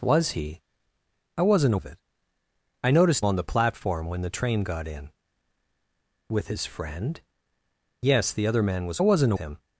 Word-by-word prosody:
"Was 160 +1 +3
he? 75 +1 -7 0.8
I 170 - +2
wasn't 175 - +4
of 95 - -3
it. - - -16 0.8
I 125 - +3
noticed 160 - +5
on 100 -2 +2
the 90 - -1
platform 100 -7 -1
when 90 +1 -6
the 90 - -4
train 110 +2 -1
got 80 -4 -6
in." 75 -2 -11 1.2
"With - - -3
his - - -3
friend?" 90 - -7 0.8
"Yes 125 -6 +3
the 105 0 -2
other 115 +1 +2
man 95 -3 -1
was 85 - -5
wasn't 170 - +4
him." 75 -4 -11
105 Hz, 160 wpm, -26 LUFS, 85-135 Hz, 1.2 s, noticed